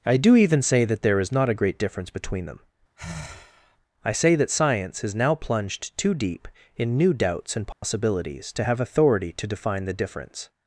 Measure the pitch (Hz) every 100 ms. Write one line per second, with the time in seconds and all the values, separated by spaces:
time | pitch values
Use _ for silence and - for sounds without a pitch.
0 | - 131 208 240 196 151 127 127 113 110
1 | 110 98 92 131 131 104 98 - 104 -
2 | 90 - - 98 82 - _ _ _ _
3 | 85 80 - - - _ _ _ _ _
4 | 113 107 165 165 131 - 151 113 92 -
5 | 110 104 131 156 - 113 98 - - -
6 | 196 170 101 82 - _ _ - 117 123
7 | 185 127 98 85 - 117 101 - - 107
8 | 110 92 80 67 - - 120 120 123 -
9 | 151 104 92 - 104 101 110 98 95 98
10 | 95 - 67 - - _